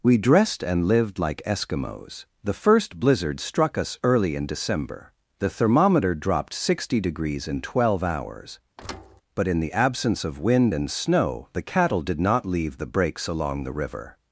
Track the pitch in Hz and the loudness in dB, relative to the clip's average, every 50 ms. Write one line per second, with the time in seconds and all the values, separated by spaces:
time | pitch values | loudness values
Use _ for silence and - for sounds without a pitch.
0 | - 120 123 113 95 123 143 190 220 - - - - - 90 87 85 90 113 117 | 6 6 4 6 6 6 6 6 6 4 -2 -6 -4 0 0 2 4 4 4 2
1 | 117 104 92 - 87 76 76 - - - 104 - - - 90 71 65 55 52 52 | 2 0 -2 -2 -2 -2 -4 -4 -4 -4 -2 -2 -2 -4 -4 -4 -4 -6 -10 -12
2 | - - - - - _ _ _ - 101 98 - - 208 214 226 - - - 82 | -16 -16 -18 -20 -20 _ _ _ -6 -6 -6 0 4 6 6 6 4 -2 -6 2
3 | 139 135 135 90 87 76 71 67 - - - - 156 156 - 95 85 - - - | 4 4 4 4 2 -4 -4 -4 -8 -4 0 0 0 2 0 -4 -4 -4 -6 -2
4 | - 123 127 117 98 85 71 71 73 73 78 - - - 104 80 69 - - - | 2 2 2 4 2 0 -2 -2 -4 -4 -6 -6 -4 -4 -2 -2 -4 -6 -10 -14
5 | - - _ _ _ _ _ _ 98 95 - - 123 107 113 143 180 202 185 151 | -14 -20 _ _ _ _ _ _ -4 -4 0 2 2 4 6 6 6 4 4 4
6 | 95 92 87 76 - 95 90 76 - - - - - - 180 - - - 131 117 | 2 0 -2 -2 -2 -2 -2 -2 -2 -6 -10 -6 -2 -2 -2 -2 -2 -2 -2 0
7 | 92 90 76 80 80 78 71 69 71 78 71 67 - - - 127 120 113 101 87 | 0 -2 -4 -2 -4 -4 -4 -4 -6 -6 -6 -6 -6 -2 0 2 2 2 2 0
8 | 90 87 82 71 62 52 55 53 - - - - _ _ _ - - - - - | 0 -2 -2 -4 -6 -10 -12 -14 -16 -18 -20 -20 _ _ _ -16 -14 -14 -14 -14
9 | - - - - _ _ _ - 95 92 87 82 82 78 - 101 120 135 123 - | -16 -20 -20 -20 _ _ _ -2 0 2 2 2 0 0 0 0 0 0 0 0
10 | - 123 98 - - 82 69 71 76 113 123 127 127 113 85 71 71 69 - - | 0 -2 -2 0 -4 -6 -6 -2 0 2 4 4 4 2 2 0 -2 -4 -6 -6
11 | - - 175 170 110 71 64 58 64 _ - - - - - 190 175 175 107 90 | -2 0 2 2 2 0 -2 -6 -12 _ -8 -8 -8 -2 0 0 2 2 0 -2
12 | 73 92 87 73 87 98 113 123 - 95 90 87 80 76 67 65 76 62 - 98 | -2 -2 -2 0 2 2 2 0 0 -2 -2 -2 -2 -4 -4 -8 -10 -2 0 0
13 | 90 78 - - - - 85 80 78 71 69 71 67 65 69 73 73 - - 53 | 0 0 -2 -6 -6 -6 -4 -2 -2 -2 -4 -4 -6 -6 -6 -6 -6 -6 -8 -12
14 | 58 62 - _ _ _ | -12 -14 -18 _ _ _